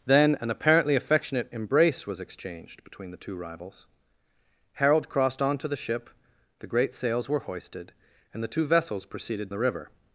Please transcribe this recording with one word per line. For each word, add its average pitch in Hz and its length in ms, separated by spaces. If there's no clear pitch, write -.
Then 147 360
an 117 80
apparently 151 460
affectionate 135 560
embrace 135 560
was 92 120
exchanged - 640
between - 280
the 90 60
two - 180
rivals. 87 520
Harold 143 360
crossed 131 320
on 139 180
to - 80
the 139 80
ship, - 340
the 104 80
great 120 260
sails 120 360
were 147 120
hoisted, 90 520
and 110 100
the 113 40
two 160 180
vessels 143 400
proceeded 104 460
the 101 80
river. 98 320